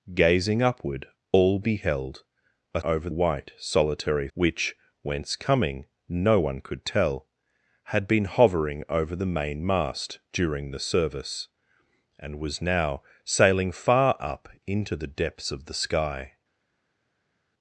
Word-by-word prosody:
Gazing 90 +7 +5
upward, 95 - -1 0.2
all 95 +1 +6
beheld 95 -12 -2 0.5
a - - -1
over 80 +1 -1
white, 80 -3 -1
solitary 75 -2 0
which, 85 -2 0 0.3
whence 70 0 -4
coming 85 - 0 0.2
no 95 +4 +4
one 65 -4 -3
could - - -10
tell, 65 -1 0 0.6
had 105 -2 -1
been 110 -1 +3
hovering 80 -9 +3
over 80 +1 -1
the 95 +2 -3
main 75 -2 -3
mast 90 -8 -1
during 75 -6 -2
the 70 - -8
service, - - -2 0.7
and 75 +1 -11
was 75 +1 -5
now 85 -6 0 0.2
sailing 95 -1 +5
far 130 +5 +4
up - - -7 0.2
into 100 -1 -3
the 75 -1 -7
depths 70 - -4
of - - -10
the - - -12
sky. 70 -4 -2
85 Hz, 125 wpm, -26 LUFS, 75-95 Hz, 0.7 s, all